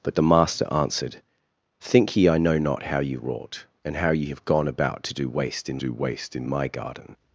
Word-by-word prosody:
But -, -, -4 dB
the 80 Hz, -, +4 dB
master 85 Hz, +1 st, +5 dB
answered, -, -, -1 dB, 0.6 s
"Think 125 Hz, -, +4 dB
ye 95 Hz, -4 st, +7 dB
I 80 Hz, -1 st, +5 dB
know 80 Hz, -1 st, +3 dB
not 75 Hz, -3 st, -1 dB
how 70 Hz, -, -2 dB
ye 70 Hz, -2 st, -3 dB
wrought -, -, -8 dB, 0.2 s
and 75 Hz, 0 st, -6 dB
how 85 Hz, +1 st, +2 dB
ye 75 Hz, -2 st, -1 dB
have 70 Hz, -, -11 dB
gone 75 Hz, -1 st, +2 dB
about 65 Hz, -, -2 dB
to -, -, -4 dB
do 70 Hz, -2 st, -3 dB
waste 60 Hz, -, -4 dB
in 65 Hz, +1 st, -6 dB
do 65 Hz, -2 st, -4 dB
waste -, -, -5 dB
in 65 Hz, +1 st, -6 dB
my 70 Hz, 0 st, -1 dB
garden? -, -, -11 dB
75 Hz, 220 wpm, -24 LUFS, 65-80 Hz, 0.6 s, ye